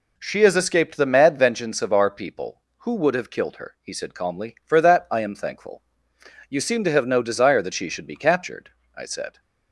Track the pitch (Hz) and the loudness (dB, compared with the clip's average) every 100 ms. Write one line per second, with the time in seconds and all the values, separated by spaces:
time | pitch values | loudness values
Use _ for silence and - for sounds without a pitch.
0 | _ _ - 202 208 180 180 175 160 - | _ _ -8 4 4 4 0 0 0 -2
1 | 135 131 160 143 127 110 117 110 104 101 | 2 6 6 6 2 2 -8 -6 0 2
2 | 101 - 95 - 58 - _ _ - 233 | 2 -2 -14 -10 -12 -12 _ _ -8 -2
3 | 151 123 110 - 80 - - _ - 90 | 0 -2 -6 -6 -6 -8 -20 _ -16 -12
4 | 80 - 90 87 113 _ _ 160 170 175 | -12 -6 -8 -6 -12 _ _ 2 4 4
5 | - 113 107 101 73 65 - - _ _ | 0 -6 -4 -8 -10 -10 -18 -20 _ _
6 | _ _ - - _ 135 - 233 180 147 | _ _ -20 -20 _ -8 -4 -2 2 0
7 | 123 127 117 113 131 127 90 - 85 - | 2 0 -2 2 4 4 -2 -8 -8 -10
8 | - - 147 180 - - _ _ _ - | -12 -2 0 0 -4 -16 _ _ _ -16
9 | 64 - - _ _ _ _ | -12 -10 -10 _ _ _ _